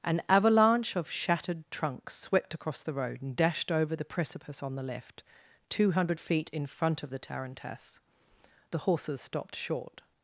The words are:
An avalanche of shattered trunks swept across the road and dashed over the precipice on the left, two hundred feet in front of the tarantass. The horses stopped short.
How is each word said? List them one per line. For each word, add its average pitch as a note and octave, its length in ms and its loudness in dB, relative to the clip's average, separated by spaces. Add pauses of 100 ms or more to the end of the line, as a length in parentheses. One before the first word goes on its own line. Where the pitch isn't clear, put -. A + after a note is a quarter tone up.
An E3 240 0
avalanche A3 680 6
of E3 160 -2
shattered E3+ 580 -2
trunks - 460 -4
swept - 400 0
across - 260 -6
the D#3 120 -6
road B2 280 -4
and C3+ 140 -6
dashed D#3+ 360 0
over D#3+ 240 2
the D3 100 -6
precipice - 580 -6
on C3+ 120 -4
the C3+ 80 -4
left, A#2+ 380 -10 (480)
two G#3 220 4
hundred E3 280 2
feet D#3+ 300 -2
in D3 160 -4
front D#3+ 380 0
of C3+ 80 -10
the C3 80 -6
tarantass. - 800 -10 (720)
The - 160 -2
horses D#3+ 340 0
stopped - 360 -6
short. - 460 -6 (220)